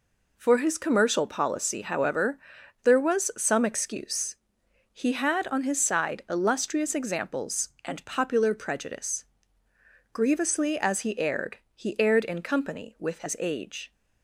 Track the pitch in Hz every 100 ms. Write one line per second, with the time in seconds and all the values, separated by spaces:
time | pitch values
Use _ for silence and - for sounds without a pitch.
0 | _ _ _ _ - 240 311 311 320 214
1 | 233 - 151 - 139 - - - 104 160
2 | 143 156 208 277 - - - _ 247 254
3 | 294 381 - - - 220 233 220 - 220
4 | - - - - _ _ _ _ _ -
5 | 247 247 277 349 370 262 262 277 - 175
6 | 160 - - 175 196 262 - 302 302 302
7 | 247 170 - 139 110 - - _ - 165
8 | - - 262 233 220 214 - 143 - -
9 | - - _ _ _ _ _ _ _ _
10 | _ - 233 302 330 - 302 - 196 196
11 | 220 202 156 131 - - _ _ 202 -
12 | 220 226 - 170 - 277 277 156 - _
13 | 160 170 - - 175 139 90 - - _
14 | _ _